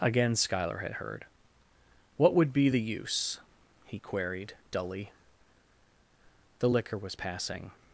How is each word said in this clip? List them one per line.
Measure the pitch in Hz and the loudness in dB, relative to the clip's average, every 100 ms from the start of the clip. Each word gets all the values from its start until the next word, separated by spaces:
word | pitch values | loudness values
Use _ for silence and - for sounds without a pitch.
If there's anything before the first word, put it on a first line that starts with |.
Again | 90 120 120 | 4 4 2
Schuyler | 113 - 92 85 101 | 2 0 0 -2 -4
had | 92 | -6
heard. | - 53 53 - _ _ _ _ _ _ _ _ - | -6 -8 -10 -14 _ _ _ _ _ _ _ _ 4
"What | 160 | 4
would | 175 156 | 6 4
be | 135 139 | 4 4
the | 127 | 4
use?" | 110 98 - - - - - _ _ _ | 0 -4 -4 -4 -4 -8 -14 _ _ _
he | - 98 | -12 -12
queried, | - 98 90 92 104 - _ | -4 -2 -2 -4 -10 -16 _
dully. | 95 90 95 101 - _ _ _ _ _ _ _ _ _ _ - _ _ _ | -4 -4 -6 -10 -16 _ _ _ _ _ _ _ _ _ _ -20 _ _ _
The | 123 | 2
liquor | 120 - 104 | 2 0 -6
was | 98 | -8
passing. | - 92 90 - 92 87 - _ | -6 -6 -6 -6 -8 -10 -16 _